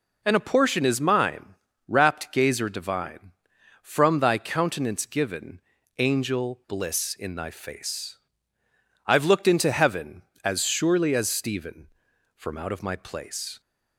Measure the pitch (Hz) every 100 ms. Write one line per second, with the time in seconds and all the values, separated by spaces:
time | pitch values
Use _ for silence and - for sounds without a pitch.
0 | _ _ 208 214 - 254 269 180 135 120
1 | 151 202 101 73 - _ _ _ - 120
2 | 151 - - 131 135 120 110 101 87 92
3 | 85 85 92 _ _ _ _ _ - -
4 | 151 160 131 113 - 160 170 - 127 104
5 | - 147 139 85 - 90 _ _ _ -
6 | 131 135 127 127 123 127 _ 98 87 -
7 | - - 98 87 82 - - 71 - -
8 | - - _ _ _ _ _ _ _ _
9 | - 135 151 196 190 175 160 131 151 95
10 | 76 90 _ _ - 98 - - 160 175
11 | 160 127 107 - 120 101 78 - 82 _
12 | _ _ _ _ 82 78 90 101 98 92
13 | - 80 - - - - _ _ _